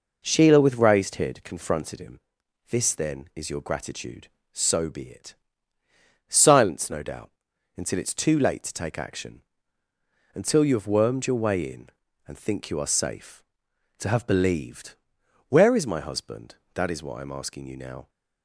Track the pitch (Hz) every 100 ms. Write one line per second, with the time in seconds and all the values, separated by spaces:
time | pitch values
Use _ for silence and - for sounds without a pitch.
0 | _ _ - - 160 147 139 123 113 104
1 | 92 - 73 62 - 87 - 82 76 -
2 | 58 65 _ _ _ _ _ 117 113 -
3 | 78 67 69 - 78 71 - 73 - -
4 | - 57 - _ _ - - 85 82 71
5 | 64 60 - _ _ _ _ _ _ _
6 | _ _ _ - 151 143 104 71 - 76
7 | 65 64 55 _ _ _ _ - 87 95
8 | - - - 156 117 76 - - 82 -
9 | 65 - 58 57 _ _ _ _ _ _
10 | _ _ _ - - 156 147 117 98 104
11 | 113 131 123 123 110 95 69 62 60 _
12 | _ _ - - - 104 - 78 71 -
13 | 67 52 - - _ _ _ _ _ _
14 | 110 117 - 98 92 85 62 60 - _
15 | _ _ _ _ _ 160 214 247 135 80
16 | 71 64 _ 53 57 - _ - 90 80
17 | 76 62 69 69 64 69 67 65 64 64
18 | 67 _ _ _